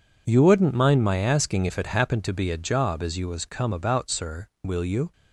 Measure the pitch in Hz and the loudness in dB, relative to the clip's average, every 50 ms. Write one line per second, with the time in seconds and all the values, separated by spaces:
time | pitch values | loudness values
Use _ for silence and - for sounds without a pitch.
0 | _ _ _ _ _ - 113 123 143 175 202 196 185 147 123 123 127 139 143 131 | _ _ _ _ _ 2 4 6 8 8 6 6 4 2 2 2 4 4 4 4
1 | 113 101 95 92 98 120 143 151 - - - 95 92 90 - - 92 - - 107 | 4 2 2 0 0 0 0 0 0 0 -2 -2 -2 -2 -2 -4 -6 -2 0 -2
2 | 127 - 131 113 92 - 98 95 98 90 82 82 82 - 120 131 135 101 82 80 | 0 0 -2 -4 -4 -4 -4 -4 -4 -4 -4 -6 -4 -4 -2 -2 0 -2 -2 -4
3 | 87 85 82 92 90 87 85 82 - _ - - 127 117 95 85 87 110 127 127 | -6 -6 -4 -6 -6 -6 -6 -8 -10 _ -6 -4 -4 -4 -4 -2 -2 -2 -2 -2
4 | - - - - 92 80 78 85 101 _ _ _ - 95 92 87 87 87 95 117 | -2 -4 -8 -6 -6 -10 -10 -12 -14 _ _ _ -6 -4 -4 -2 -2 -2 -2 -2
5 | 156 170 _ _ _ _ | -4 -6 _ _ _ _